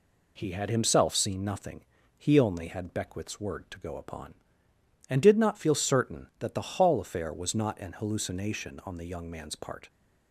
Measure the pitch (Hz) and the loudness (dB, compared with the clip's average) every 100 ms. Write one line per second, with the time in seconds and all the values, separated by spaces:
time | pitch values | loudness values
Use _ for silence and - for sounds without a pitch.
0 | _ _ _ - 104 90 104 113 110 151 | _ _ _ -10 -8 -6 -2 0 4 4
1 | 92 - 107 95 101 - - - _ _ | 4 2 -2 -2 -4 -6 -10 -16 _ _
2 | _ _ - 147 113 85 82 95 87 107 | _ _ 4 6 6 0 -6 -8 -6 -6
3 | 90 82 - - 104 76 - 101 82 69 | -6 -10 -12 -8 -8 -8 -12 -12 -10 -10
4 | - - 69 - _ _ _ _ _ _ | -10 -12 -12 -18 _ _ _ _ _ _
5 | - 135 196 214 214 - 156 147 - 131 | -2 8 8 8 2 2 0 2 4 2
6 | - 76 65 _ 117 117 - - 185 131 | 2 -8 -14 _ -6 -6 -6 4 4 4
7 | 85 90 80 82 90 110 107 - 95 - | -2 -6 -4 -6 -4 -2 -2 -4 -12 -6
8 | 107 107 - 92 104 104 - 69 - 85 | -4 -2 -4 -4 -4 -6 -10 -12 -12 -10
9 | 85 87 85 82 78 - - - - _ | -10 -10 -10 -12 -12 -12 -10 -12 -14 _
10 | _ _ _ | _ _ _